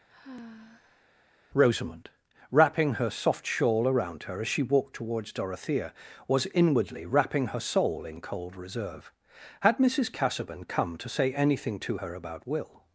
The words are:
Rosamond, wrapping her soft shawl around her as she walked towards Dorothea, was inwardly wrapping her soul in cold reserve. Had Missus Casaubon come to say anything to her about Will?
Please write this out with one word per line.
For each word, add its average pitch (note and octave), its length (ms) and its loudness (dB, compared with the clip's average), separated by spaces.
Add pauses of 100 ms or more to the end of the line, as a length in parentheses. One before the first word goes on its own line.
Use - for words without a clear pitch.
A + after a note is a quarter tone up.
(1500)
Rosamond, G2 540 2 (420)
wrapping D3 440 6
her A#2 160 0
soft - 340 -2
shawl A#2 420 2
around F#2+ 360 0
her F#2+ 180 -6
as A2+ 80 -4
she - 140 -2
walked C3+ 320 2
towards A2+ 380 -6
Dorothea, F#2 600 -4 (340)
was C3+ 200 2
inwardly D#3 580 2
wrapping C3+ 440 2
her A#2+ 100 -4
soul F2 460 0
in D#2+ 160 -10
cold F#2 340 -8
reserve. F#2 560 -8 (500)
Had A#3 180 4
Missus B3+ 300 2
Casaubon - 560 -4
come E2+ 320 -2
to B2+ 120 -10
say C3 240 0
anything C#3 480 0
to G#2 180 -4
her F2 180 -6
about E2 320 -10
Will? - 380 -6 (100)